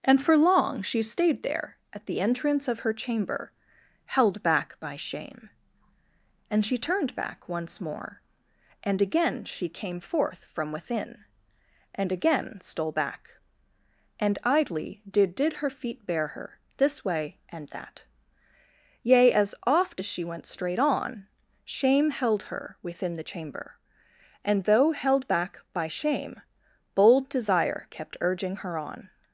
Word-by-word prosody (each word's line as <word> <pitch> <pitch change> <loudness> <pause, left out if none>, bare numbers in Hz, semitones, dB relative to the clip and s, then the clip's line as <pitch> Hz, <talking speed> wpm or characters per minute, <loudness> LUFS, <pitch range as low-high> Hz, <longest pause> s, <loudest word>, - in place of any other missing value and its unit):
And 270 0 +6
for 320 0 +6
long 305 - +5
she 225 +3 0
stayed 300 - +2
there - - -4 0.2
at 205 0 -12
the - - -3
entrance 280 +6 +1
of 235 -2 -2
her 225 - 0
chamber, 225 -1 -3 0.5
held 210 -6 +3
back - - +1
by - - -8
shame; - - -8 1.0
and 210 -1 +2
she 250 +4 +1
turned 320 - -1
back - - -7
once 170 -1 -3
more; 155 -6 -8 0.6
and 200 -2 -1
again 255 - +1
she 175 - -4
came 175 +1 -7
forth 235 - -2
from 155 -2 -5
within, 170 +10 -6 0.7
and 195 -2 -2
again 215 - +1
stole 160 -3 -3
back; - - -4 0.9
and 205 -1 +1
idly 230 - 0
did 195 -3 +3
did 300 +5 0
her 285 - +1
feet 250 -5 -8
bear 155 -3 -1
her - - -12 0.2
this 280 -1 +2
way 155 -5 -2
and 155 -4 -11
that; - - -13 1.0
yea, 250 0 +8
as 205 -1 +2
oft 325 - +3
as 190 - -3
she 180 -4 -1
went 170 0 -8
straight 180 +3 -3
on, 255 -7 0 0.4
shame 280 +3 +3
held 230 -7 0
her - - -9
within 175 -1 -5
the 160 - -7
chamber, 160 -6 -9 0.7
and 205 -2 +2
though 250 - +6
held 270 -2 +1
back 175 +2 -1
by 165 -3 -2
shame, 300 - -2 0.6
bold 245 +7 +7
desire 210 -10 +1
kept 155 - -10
urging 185 +1 -1
her 180 -5 -6
on. 150 - -9
210 Hz, 145 wpm, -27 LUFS, 180-270 Hz, 1.0 s, yea